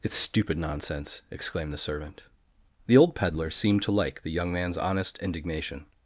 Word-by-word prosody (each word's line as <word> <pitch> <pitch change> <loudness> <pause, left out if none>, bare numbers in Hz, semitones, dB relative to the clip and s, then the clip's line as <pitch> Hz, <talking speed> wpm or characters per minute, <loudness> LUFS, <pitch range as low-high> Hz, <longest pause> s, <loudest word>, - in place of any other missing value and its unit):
"It's - - 0
stupid 80 - +3
nonsense!" 75 -2 -5
exclaimed 75 -2 -4
the 75 - -8
servant. 75 0 -5 0.6
The 120 +3 +9
old 165 +4 +7
peddler 80 -1 -2
seemed 100 +4 +3
to - - -1
like 100 0 0
the 80 - -7
young 85 +1 -2
man's 90 -1 -2
honest 95 0 -1
indignation. 85 -4 -6
85 Hz, 170 wpm, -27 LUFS, 80-95 Hz, 0.6 s, The